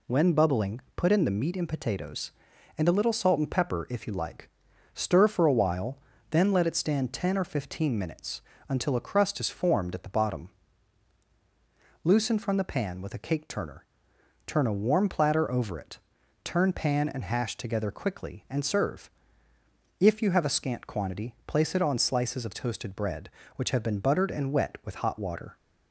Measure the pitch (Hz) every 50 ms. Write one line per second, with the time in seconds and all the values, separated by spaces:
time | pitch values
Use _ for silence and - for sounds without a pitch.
0 | _ - 120 139 170 180 156 147 156 156 143 110 101 98 104 127 - _ _ -
1 | - 180 202 214 165 107 98 104 123 165 175 185 175 - 160 147 - 120 101 90
2 | 80 73 76 - - - _ _ _ _ _ - - - _ - 156 170 175 196
3 | 214 240 220 - - 185 175 143 151 147 - 185 175 - - 85 82 - 123 113
4 | - - 104 90 82 78 - - - _ _ _ _ _ _ _ _ _ _ -
5 | - - - 180 208 214 - - 170 151 131 117 101 90 87 90 95 120 135 -
6 | _ _ _ _ _ _ - 165 190 202 196 180 170 170 160 - - - 147 139
7 | 131 127 - - - 180 190 196 180 - - 147 - - - - 156 147 120 104
8 | 95 80 71 - - - - - _ - - - - - 139 131 - 151 131 120
9 | - - - 202 202 - - - 120 - - - - 180 151 107 90 90 90 90
10 | - 95 - 110 110 107 90 73 82 90 _ _ _ _ _ _ _ _ _ _
11 | _ _ _ _ _ _ _ _ _ _ _ _ _ _ _ _ _ _ _ _
12 | _ - 202 220 220 - 226 208 - - 196 196 190 - - 135 107 92 90 90
13 | 92 101 - 104 - - 165 156 - _ - 107 87 73 67 - _ _ _ _
14 | _ _ _ _ _ _ _ _ _ - - 156 135 117 104 101 104 117 143 180
15 | 208 190 - - 151 151 151 160 156 - 123 127 117 101 90 76 - _ - -
16 | _ _ _ _ _ _ _ _ _ - - 175 185 190 180 - - 147 143 147
17 | 147 151 - 135 101 90 120 120 120 - - - - 113 113 110 104 104 - -
18 | - 196 - - - 76 80 104 _ _ 131 143 139 - - 202 165 85 - -
19 | - - _ _ _ _ _ _ _ _ _ _ _ _ _ _ _ _ _ _
20 | 185 214 208 - 220 196 170 185 151 143 - - - 139 120 - - - - 110
21 | 101 95 90 92 107 123 - _ _ - - 151 156 - - 185 185 151 135 120
22 | - - 135 123 127 120 - 131 117 110 - - - 120 110 - - 104 92 -
23 | 104 98 76 80 95 - _ - - - - - 127 - - 120 107 117 104 101
24 | - 131 147 180 196 185 - - 139 135 143 139 98 - - - _ 101 - -
25 | - 113 - - 104 90 85 - - - - _ _ _ _ _ _ _